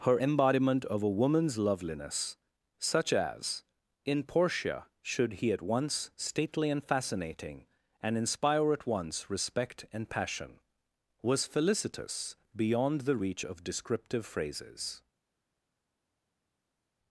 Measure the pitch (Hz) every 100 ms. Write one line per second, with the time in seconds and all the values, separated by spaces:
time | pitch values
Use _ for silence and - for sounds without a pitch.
0 | - 123 135 147 135 131 131 131 - 104
1 | 104 98 131 160 165 110 104 95 87 76
2 | 71 - - - _ _ _ _ - 160
3 | 160 107 78 55 - - _ _ _ _
4 | - 143 135 165 175 - 90 64 - _
5 | - - 120 101 117 98 87 120 147 -
6 | - - - - 151 - 151 143 - 135
7 | - 101 82 80 78 69 - _ _ _
8 | 110 113 113 - 147 151 151 147 - 110
9 | 82 - - 98 - - 123 - - 110
10 | 113 110 95 - 65 58 _ _ _ _
11 | _ _ 113 131 - - 165 214 - -
12 | - - - - _ 104 110 117 135 151
13 | 127 127 98 92 - 87 87 - - 117
14 | _ 120 107 98 76 - 57 58 - -
15 | _ _ _ _ _ _ _ _ _ _
16 | _ _ _ _ _ _ _ _ _ _
17 | _